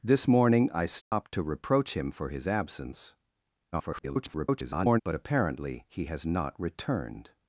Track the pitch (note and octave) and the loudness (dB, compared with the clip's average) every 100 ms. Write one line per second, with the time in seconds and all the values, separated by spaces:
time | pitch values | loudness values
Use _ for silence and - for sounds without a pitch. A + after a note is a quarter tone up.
0 | G#2+ C3+ - B2 A#2+ A#2 B2 E2 E2+ - | 4 4 6 6 8 6 4 0 -2 -4
1 | _ G#2+ - - D2+ D2+ - C3+ C3+ - | _ -4 -2 -4 -2 -4 2 2 2 -4
2 | C#2 - C#2+ C#2 E2+ G#2+ - - C2 B1 | -4 -4 -6 -4 -2 -2 -2 -8 -10 -12
3 | - _ _ _ _ _ _ E2+ - D2 | -18 _ _ _ _ _ _ -6 -4 -8
4 | C#2 C#2 - D#2 D2+ C#3 B1 C#2+ G2+ A#2 | -4 -6 -6 -6 -2 -2 -2 2 4 4
5 | - D#2+ - C#3+ F2 C2 C#2+ B1 _ - | 2 -4 0 0 0 -2 -6 -8 _ -8
6 | D2+ D2+ E2 F2 C#2 - E2+ - - A2+ | -6 -4 -2 -2 -2 -4 -6 -4 -4 -4
7 | A#1 G#1+ - _ | -4 -12 -18 _